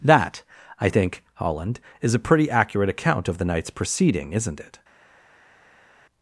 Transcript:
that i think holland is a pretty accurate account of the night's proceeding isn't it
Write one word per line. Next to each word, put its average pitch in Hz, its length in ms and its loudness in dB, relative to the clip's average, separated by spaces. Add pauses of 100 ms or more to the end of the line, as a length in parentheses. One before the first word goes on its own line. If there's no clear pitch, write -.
that 139 400 2 (380)
i 98 100 2
think 92 380 0 (100)
holland 87 460 -6 (200)
is 120 120 0
a 120 60 2
pretty 156 320 2
accurate 104 400 0
account 147 380 -2
of 85 100 -4
the 90 60 -2
night's 85 260 -2
proceeding 87 640 -2
isn't 107 280 -4
it - 180 -20 (1400)